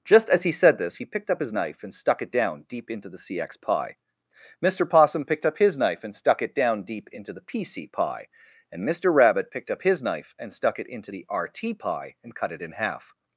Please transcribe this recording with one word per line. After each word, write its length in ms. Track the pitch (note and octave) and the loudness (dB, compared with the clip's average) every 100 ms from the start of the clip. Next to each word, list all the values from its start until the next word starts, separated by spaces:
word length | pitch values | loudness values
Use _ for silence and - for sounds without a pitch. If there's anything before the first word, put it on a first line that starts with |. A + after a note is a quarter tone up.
Just 260 | - A3 - | 8 6 6
as 140 | F3+ | 2
he 80 | F3 | 2
said 260 | D3+ E3+ C3 | 6 6 6
this 200 | F2 - | -2 -4
he 80 | |
picked 240 | - G#3 G#3 | -8 -8 -4
up 100 | F3+ | -4
his 140 | B2+ | -2
knife 320 | G#2 E2 - | -2 -4 -6
and 100 | G2+ | -14
stuck 280 | - - A#2 | -4 0 0
it 100 | A#2 | 0
down 320 | B2 G#2 D2+ - | 0 0 -4 -10
deep 220 | A#2+ - | -12 -10
into 200 | A2+ F#2+ | -12 -10
the 80 | F2+ | -14
C 220 | - F2+ | -8 -6
X 160 | D#2+ - | -6 -8
pie. 400 | - F2 B1+ - _ _ _ _ - _ | -2 -2 -2 -12 _ _ _ _ -20 _
Mister 240 | F3+ F#3 F3 | -2 0 4
'Possum 400 | E3 D3+ D#3+ C#3 | 6 6 2 -4
picked 180 | D#3 | -2
up 140 | D#3 - | -2 2
his 180 | G#3 C3+ | 2 4
knife 280 | G#2+ E2+ | 0 0
and 100 | G#2+ | -8
stuck 280 | G2 - A2+ | -2 2 2
it 120 | A#2 | 0
down 300 | - B2 A2 | 0 0 0
deep 260 | F#2+ G#2+ - | -6 -10 -12
into 220 | A#2+ G2+ | -16 -14
the 80 | F2+ | -14
P 220 | - A#3 | -10 -8
C 220 | F3+ - D#2 | -6 -8 -10
pie, 420 | - D#2+ A#1 G1+ _ - _ _ | -4 -4 -4 -14 _ -20 _ _
and 140 | F2 A2 | -6 -4
Mister 260 | E3+ F#3 | 0 2
Rabbit 380 | D3+ A#2 G2 F#2 | 6 6 6 -2
picked 200 | C3 - | -10 -8
up 120 | G#2 | -2
his 200 | F3+ F3 | 0 0
knife 320 | A#2 D#2+ - - | -2 -4 -10 -16
and 160 | A#2+ | -14
stuck 260 | - A#2 - | -2 -2 -2
it 80 | - | -10
into 240 | A#2 G2+ | -12 -12
the 160 | G2 - | -14 -6
R 200 | G2+ E2+ | -6 -6
T 260 | - A3+ | -6 -8
pie 420 | G#3+ G2+ D#2 C#2 _ | -6 -6 -6 -8 _
and 140 | - - | -18 -8
cut 160 | F#2+ | -8
it 100 | D#2+ | -6
in 120 | E2 | -10
half. 420 | E2 G#2+ C#2 - _ _ | -6 -6 -6 -14 _ _